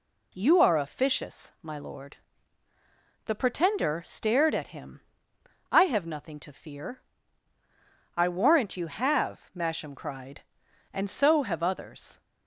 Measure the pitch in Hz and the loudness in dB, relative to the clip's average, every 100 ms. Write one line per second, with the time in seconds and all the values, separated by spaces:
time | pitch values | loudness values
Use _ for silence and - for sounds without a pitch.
0 | _ _ _ 175 220 359 220 160 139 - | _ _ _ -2 4 6 6 4 0 0
1 | 269 - - - - _ 160 151 143 135 | 0 0 -6 -12 -20 _ -10 -8 -8 -12
2 | 139 - _ _ _ _ _ _ _ _ | -14 -18 _ _ _ _ _ _ _ _
3 | _ _ - 214 254 - 381 427 165 160 | _ _ -6 0 0 2 2 2 0 -2
4 | - - 214 247 311 214 139 156 135 131 | -6 -4 0 4 2 0 -6 -12 -14 -18
5 | _ _ _ _ _ _ _ 262 370 233 | _ _ _ _ _ _ _ 4 4 2
6 | 165 151 - 151 - - - 143 165 262 | -2 -8 -8 -12 -12 -14 -12 -8 -8 -10
7 | _ _ _ _ _ _ _ _ _ _ | _ _ _ _ _ _ _ _ _ _
8 | _ - 180 175 240 320 247 - 165 - | _ 0 0 4 4 4 2 -4 -6 -2
9 | 262 285 127 98 - 175 165 160 147 135 | 0 0 0 -6 -16 -4 -4 -4 -10 -8
10 | 156 135 131 151 _ _ _ _ _ - | -8 -8 -12 -16 _ _ _ _ _ -6
11 | 196 - 294 320 214 160 170 - 107 123 | -4 2 4 4 2 0 -2 -2 -10 -14
12 | - - _ _ | -16 -18 _ _